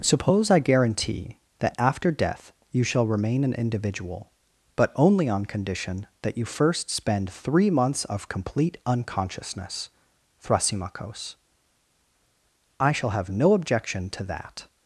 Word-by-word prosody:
Suppose 200 Hz, +7 st, +4 dB
I 190 Hz, -, +8 dB
guarantee 130 Hz, -5 st, +1 dB, 0.2 s
that -, -, -1 dB
after 135 Hz, +8 st, +2 dB
death 155 Hz, -, -3 dB, 0.2 s
you 125 Hz, -, +2 dB
shall 120 Hz, +1 st, +2 dB
remain 110 Hz, +4 st, 0 dB
an 130 Hz, -3 st, +1 dB
individual, 105 Hz, -6 st, -5 dB, 0.4 s
but -, -, +2 dB
only 175 Hz, +2 st, +5 dB
on 100 Hz, -3 st, -1 dB
condition 95 Hz, -1 st, -6 dB
that -, -, -4 dB
you 120 Hz, -, -2 dB
first 155 Hz, +8 st, +1 dB
spend 100 Hz, -3 st, -1 dB
three 175 Hz, -, +2 dB
months 140 Hz, -5 st, +2 dB
of 100 Hz, -2 st, -7 dB
complete 140 Hz, -, -2 dB
unconsciousness. 120 Hz, -6 st, -4 dB, 0.5 s
Thrasymachos. -, -, -2 dB, 1.4 s
I 135 Hz, +2 st, +5 dB
shall 130 Hz, -4 st, -1 dB
have 100 Hz, -3 st, -3 dB
no 165 Hz, -, +5 dB
objection 110 Hz, -, -2 dB
to 100 Hz, -, -7 dB
that. -, -, -10 dB
120 Hz, 130 wpm, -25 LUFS, 100-145 Hz, 1.4 s, I